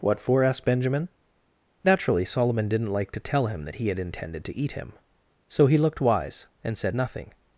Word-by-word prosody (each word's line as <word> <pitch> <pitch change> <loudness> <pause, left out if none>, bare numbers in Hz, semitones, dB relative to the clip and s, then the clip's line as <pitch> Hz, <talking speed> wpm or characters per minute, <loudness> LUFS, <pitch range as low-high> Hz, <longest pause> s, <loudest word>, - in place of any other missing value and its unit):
"What 105 +1 +2
for?" 130 +1 +3
asked 130 0 +1
Benjamin. 130 +6 +1 0.7
Naturally, 190 - +4
Solomon 120 -2 +1
didn't 110 0 -1
like 100 -1 -2
to - - -7
tell 140 -3 0
him 105 -9 -6
that 75 - -10
he 115 -3 -2
had 95 -1 -3
intended 80 -3 -8
to - - -8
eat 140 +2 -2
him. - - -11 0.5
So 145 - +5
he 155 +3 +6
looked 155 0 +1
wise, 115 -7 +1 0.2
and 115 - -4
said 100 +1 0
nothing. 125 0 -5
120 Hz, 200 wpm, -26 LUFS, 100-135 Hz, 0.7 s, he